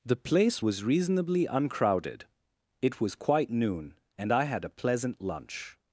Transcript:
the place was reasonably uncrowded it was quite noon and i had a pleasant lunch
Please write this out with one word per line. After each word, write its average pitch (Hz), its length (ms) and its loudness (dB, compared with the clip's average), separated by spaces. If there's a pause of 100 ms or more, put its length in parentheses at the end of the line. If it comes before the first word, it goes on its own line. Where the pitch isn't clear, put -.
the 123 100 2
place 196 480 2
was 101 220 0
reasonably 180 600 2
uncrowded 104 800 0 (560)
it 127 200 0
was 104 140 -2
quite 147 360 2
noon 95 440 -2 (220)
and 104 140 -2
i 127 140 4
had 120 180 -4
a 85 60 -8
pleasant 123 520 -4
lunch - 580 -8 (140)